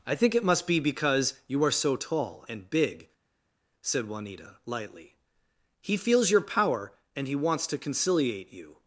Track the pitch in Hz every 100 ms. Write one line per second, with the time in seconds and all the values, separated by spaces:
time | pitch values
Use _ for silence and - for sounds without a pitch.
0 | - 147 233 233 196 170 - 170 147 131
1 | 147 135 131 - - 139 147 - 147 131
2 | - 160 107 - - 110 95 156 135 80
3 | - _ _ _ _ _ _ _ - 135
4 | 107 107 104 92 - - - 117 104 82
5 | 80 _ _ _ _ _ _ _ - 208
6 | 233 240 202 202 202 - 202 117 101 _
7 | _ - 135 143 160 156 - 143 147 131
8 | 185 175 131 101 92 92 78 -